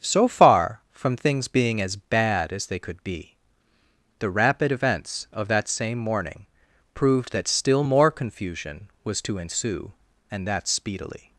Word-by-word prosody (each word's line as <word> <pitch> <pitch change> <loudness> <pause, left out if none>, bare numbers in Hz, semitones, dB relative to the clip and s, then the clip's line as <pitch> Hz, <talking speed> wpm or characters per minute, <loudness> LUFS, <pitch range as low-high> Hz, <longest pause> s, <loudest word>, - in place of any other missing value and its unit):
So 215 +7 +4
far 350 +9 +6
from 130 -3 -2
things 135 -1 -1
being 120 -4 +1
as 95 0 -3
bad 110 +2 0
as 95 +1 -5
they 95 - -6
could 90 +1 -13
be, 90 -5 -10 0.8
the - - -4
rapid 140 +8 +2
events 130 0 -2
of 105 -2 -6
that 105 -1 +1
same 115 +1 -2
morning 110 -6 -5 0.5
proved 130 -3 +1
that - - -3
still 135 +1 +3
more 145 +2 +5
confusion 100 - -9 0.2
was 105 -3 -3
to 105 -4 -5
ensue, 85 -1 -5 0.4
and 100 -3 -7
that - - -3
speedily. 95 -3 -4
110 Hz, 155 wpm, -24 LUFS, 100-135 Hz, 0.8 s, far